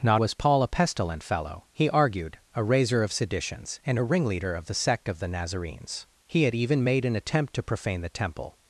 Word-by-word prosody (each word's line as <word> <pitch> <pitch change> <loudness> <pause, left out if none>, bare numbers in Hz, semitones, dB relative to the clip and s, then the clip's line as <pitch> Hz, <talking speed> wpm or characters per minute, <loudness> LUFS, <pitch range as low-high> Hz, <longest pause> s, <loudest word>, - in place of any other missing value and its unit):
Not 110 -2 +6
was 110 -2 +3
Paul 140 -2 +4
a - - +2
pestilent 95 - 0
fellow, - - -4
he 155 -1 +2
argued, 115 - +2 0.2
a 115 - 0
raiser 125 0 +4
of 105 - -2
seditions - - -3
and 130 - +1
a 125 - +2
ringleader 100 - 0
of 85 -1 -7
the - - -6
sect - - +1
of - - -4
the 95 - -5
Nazarenes; 85 -2 -6 0.2
he 165 - +3
had 120 -4 +3
even 120 +3 +2
made 130 +1 +3
an 120 -3 +1
attempt 145 +6 -1
to 120 - -3
profane 95 -5 -3
the 85 - -6
Temple. - - -6
115 Hz, 215 wpm, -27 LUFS, 90-130 Hz, 0.2 s, Not